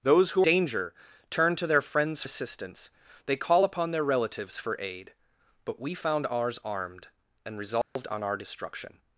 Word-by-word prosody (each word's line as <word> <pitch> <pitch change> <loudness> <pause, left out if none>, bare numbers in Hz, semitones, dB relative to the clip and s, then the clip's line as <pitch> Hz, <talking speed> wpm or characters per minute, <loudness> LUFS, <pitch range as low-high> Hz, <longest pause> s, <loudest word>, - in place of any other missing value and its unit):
Those 180 +6 +7
who 185 - +5
danger 175 -6 +3 0.4
turn 165 +1 +4
to 170 - -1
their 150 -3 +6
friends 150 +1 0
assistance; - - -6 0.3
they 135 -1 0
call 170 +6 +5
upon 175 -4 +1
their 160 -1 +1
relatives 130 -6 -1
for - - -3
aid; 95 -1 -8 0.5
but - - -6
we 140 +8 -5
found 155 -4 0
ours 120 0 -1
armed, 90 -4 -6 0.4
and 110 - -9
resolved 115 +5 -3
on 105 -1 -5
our 100 0 0
destruction. - - -10
140 Hz, 165 wpm, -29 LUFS, 110-165 Hz, 0.5 s, Those